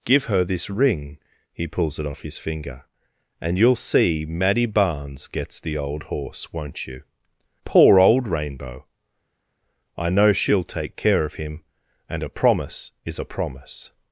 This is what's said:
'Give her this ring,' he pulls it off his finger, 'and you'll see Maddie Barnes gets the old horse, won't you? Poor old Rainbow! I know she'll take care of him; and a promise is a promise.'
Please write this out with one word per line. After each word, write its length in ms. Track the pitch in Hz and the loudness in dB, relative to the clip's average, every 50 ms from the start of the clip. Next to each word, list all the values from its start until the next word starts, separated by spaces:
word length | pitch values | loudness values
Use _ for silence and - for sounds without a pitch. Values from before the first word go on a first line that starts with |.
| _ | _
'Give 220 | 113 127 143 - | 4 2 4 4
her 180 | - 104 92 92 | 2 2 2 2
this 260 | 90 95 85 - - | 2 0 -4 -2 -6
ring,' 480 | 101 104 135 135 92 76 73 71 69 - _ _ _ _ _ _ _ | 0 2 2 2 2 -2 -6 -10 -14 -16 _ _ _ _ _ _ _
he 140 | - 85 | -8 -8
pulls 320 | 80 - - 85 78 71 - | -4 -2 -2 -2 -2 -2 -4
it 80 | 76 | -6
off 160 | 73 69 - - | -6 -6 -8 -10
his 140 | 76 - | -10 -10
finger, 480 | - - - 80 80 71 67 64 65 _ _ _ _ _ _ _ _ _ _ _ _ | -8 -8 -6 -6 -6 -8 -10 -12 -12 _ _ _ _ _ _ _ _ _ _ _ _
'and 180 | - 82 95 | -4 -2 2
you'll 180 | 92 110 123 127 | 4 4 4 4
see 500 | - - - - 135 117 90 80 78 78 | 2 -2 0 2 2 2 2 0 -2 -4
Maddie 380 | 78 80 85 92 95 104 117 120 | -4 -2 0 2 2 2 2 0
Barnes 600 | 113 104 107 98 87 78 71 71 69 69 69 - | 0 2 2 2 2 0 -4 -6 -10 -10 -12 -12
gets 320 | - - 76 73 - - - | -8 -6 -6 -6 -6 -10 -8
the 180 | - 82 76 | -6 -4 -4
old 260 | 73 71 71 73 76 - | -2 -4 -4 -6 -6 -6
horse, 480 | - 82 76 69 65 - - - - | -6 -6 -6 -6 -8 -10 -12 -14 -8
won't 360 | - 82 76 73 71 - - | -8 -8 -8 -6 -8 -10 -10
you? 160 | - 64 65 - _ _ _ _ _ _ _ _ _ _ _ _ | -10 -12 -14 -16 _ _ _ _ _ _ _ _ _ _ _ _
Poor 340 | - - - 156 117 98 92 | 2 6 6 8 8 8 8
old 280 | 92 98 117 131 123 | 8 6 6 4 0
Rainbow! 580 | 107 85 76 76 73 69 64 69 64 62 67 - _ _ _ _ _ _ _ _ _ _ _ _ _ _ _ _ _ _ _ _ _ _ | -2 -2 -2 -2 -4 -6 -8 -10 -10 -10 -14 -16 _ _ _ _ _ _ _ _ _ _ _ _ _ _ _ _ _ _ _ _ _ _
I 120 | - 85 85 | -4 -2 0
know 240 | 92 98 104 107 | 2 4 4 4
she'll 320 | 98 - - - 104 95 87 | 4 2 0 0 0 0 0
take 320 | - - 85 76 73 _ | -2 -6 -6 -6 -6 _
care 280 | - - 107 101 87 78 | -2 0 2 2 2 0
of 100 | 76 - | -2 -4
him; 280 | - 78 76 78 78 _ _ _ _ _ _ _ _ _ _ | -8 -8 -8 -8 -10 _ _ _ _ _ _ _ _ _ _
and 140 | 82 80 | -6 -6
a 60 | 76 71 | -6 -6
promise 600 | _ - - 127 110 87 73 71 - - - - _ _ _ | _ 2 4 4 4 2 -2 -4 -6 -10 -10 -10 _ _ _
is 160 | 82 78 - | -8 -6 -6
a 40 | 71 | -8
promise.' 680 | _ - - 90 76 65 67 - - - - - - _ _ _ _ | _ -4 -4 -4 -4 -6 -10 -12 -12 -12 -12 -12 -14 _ _ _ _